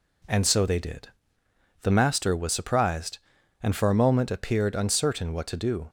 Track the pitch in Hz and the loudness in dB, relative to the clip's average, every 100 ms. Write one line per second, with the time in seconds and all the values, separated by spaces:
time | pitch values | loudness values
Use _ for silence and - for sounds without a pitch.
0 | _ _ - 101 92 107 95 87 78 73 | _ _ -2 2 2 2 0 0 -4 -12
1 | - _ _ _ _ _ _ _ 98 98 | -16 _ _ _ _ _ _ _ 2 4
2 | 135 139 101 87 85 - - 127 107 82 | 4 0 -2 -2 -2 -6 0 0 0 -2
3 | 82 - _ _ _ _ 110 98 104 101 | -8 -14 _ _ _ _ -4 0 2 4
4 | 127 127 123 - - 110 104 98 101 - | 4 4 0 -6 -2 0 0 0 -2 0
5 | 151 - 85 80 80 87 117 104 78 | 0 -2 -4 -4 -6 -4 -4 -4 -6